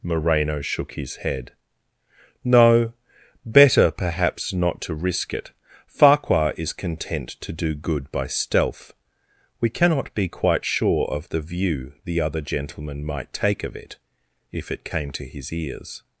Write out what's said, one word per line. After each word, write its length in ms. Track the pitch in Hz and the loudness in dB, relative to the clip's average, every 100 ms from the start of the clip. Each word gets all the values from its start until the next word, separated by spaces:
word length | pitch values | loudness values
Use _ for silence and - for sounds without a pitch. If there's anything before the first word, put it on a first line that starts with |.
Moreno 580 | 87 82 80 78 76 73 | 0 0 2 2 2 -2
shook 320 | 71 - 76 | -4 -6 -6
his 240 | - 67 - | -8 -10 -6
head. 340 | 80 67 62 _ _ _ _ _ _ _ _ _ | -4 -4 -8 _ _ _ _ _ _ _ _ _
"No, 500 | 127 123 117 117 113 - _ _ _ _ | 4 6 8 6 2 -8 _ _ _ _
better 460 | 113 139 143 - 87 | 4 8 8 8 4
perhaps 640 | - 90 80 87 - - | 2 -6 0 0 0 -4
not 280 | 92 87 - | 0 0 -2
to 120 | - | -8
risk 400 | 78 90 85 - | -2 -2 -2 -6
it. 180 | 57 - _ _ - _ | -8 -8 _ _ -20 _
Farquhar 680 | - 143 143 - 87 76 - | 6 6 6 2 2 2 -2
is 160 | 78 | -6
content 560 | - 87 80 - 78 62 - | -4 -4 -4 -4 -6 -6 -12
to 100 | - | -10
do 240 | 82 82 | -4 -2
good 360 | 76 78 76 69 | -2 -2 -2 -2
by 160 | 69 67 | -6 -4
stealth. 680 | - - 98 69 - - _ _ _ _ _ _ _ | -6 0 2 2 -4 -20 _ _ _ _ _ _ _
We 100 | 117 | -4
cannot 440 | - 175 147 - | 2 2 2 -2
be 120 | - 92 | -4 -4
quite 380 | - 92 82 | 0 0 2
sure 420 | - - 107 80 - | -2 0 0 2 0
of 220 | 76 - | -4 -4
the 120 | 82 | -6
view 520 | 78 87 92 71 64 - | -4 -2 -2 -2 -6 -12
the 140 | 87 82 | -4 -2
other 220 | 78 78 | -2 -4
gentleman 640 | 71 73 71 - 73 71 | -4 -6 -6 -8 -8 -6
might 260 | 76 73 - | -6 -6 -8
take 300 | - 104 104 | -2 -2 -2
of 120 | 67 | -6
it, 220 | - - - _ _ _ _ _ | -10 -16 -20 _ _ _ _ _
if 200 | 82 - | -8 -6
it 120 | 67 | -10
came 280 | - 82 71 | -6 -6 -6
to 140 | - | -8
his 280 | 67 73 69 | -10 -10 -6
ears." 500 | 82 76 57 - - _ _ | -6 -6 -8 -12 -18 _ _